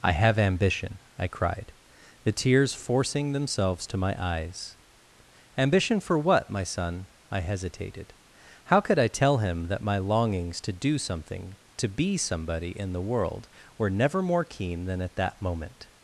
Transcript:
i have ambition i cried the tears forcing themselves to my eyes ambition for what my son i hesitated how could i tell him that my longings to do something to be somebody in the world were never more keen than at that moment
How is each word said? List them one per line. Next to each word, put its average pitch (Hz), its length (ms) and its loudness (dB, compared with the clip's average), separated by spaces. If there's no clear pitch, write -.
i 90 100 4
have 110 260 6
ambition 92 580 2
i 92 80 -2
cried 90 460 -4
the 110 80 2
tears 131 420 4
forcing 139 600 0
themselves 104 540 0
to 98 140 -2
my 95 160 0
eyes 85 580 -6
ambition 180 400 2
for 180 180 0
what 151 320 4
my 98 140 -2
son 87 420 -4
i 98 120 -2
hesitated 92 760 -6
how 190 160 4
could 202 160 2
i 123 100 4
tell 139 300 4
him 87 300 0
that 92 160 -4
my 101 160 0
longings 98 600 0
to - 120 -4
do 135 240 0
something 92 600 -8
to 117 120 -2
be 175 280 0
somebody 82 540 -2
in 95 240 -6
the 90 80 -2
world 104 460 -2
were 104 140 0
never 139 320 2
more 175 220 0
keen 87 420 -6
than 92 160 -2
at 90 140 -6
that - 260 -2
moment 85 460 -6